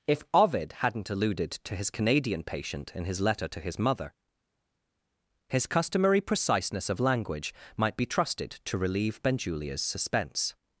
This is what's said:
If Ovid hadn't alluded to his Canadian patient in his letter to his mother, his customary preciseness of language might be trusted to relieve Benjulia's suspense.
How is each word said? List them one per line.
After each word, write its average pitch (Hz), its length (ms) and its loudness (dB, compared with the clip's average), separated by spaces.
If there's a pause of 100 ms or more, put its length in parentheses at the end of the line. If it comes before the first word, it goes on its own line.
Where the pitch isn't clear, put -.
If 147 160 2 (100)
Ovid 151 460 4
hadn't 110 300 0
alluded 98 420 0 (120)
to - 120 -6
his 95 140 -4
Canadian 113 540 2
patient 71 520 -6
in 87 100 -2
his 92 160 -2
letter 107 260 0
to - 120 -8
his 85 180 -6
mother, 107 360 -2 (1400)
his 131 180 0
customary 190 540 2
preciseness 107 680 -2
of 95 120 -2
language 113 540 0 (220)
might 110 200 2
be 120 100 2
trusted - 580 -2
to - 140 -2
relieve 98 440 0
Benjulia's 78 600 -2
suspense. - 720 -2 (260)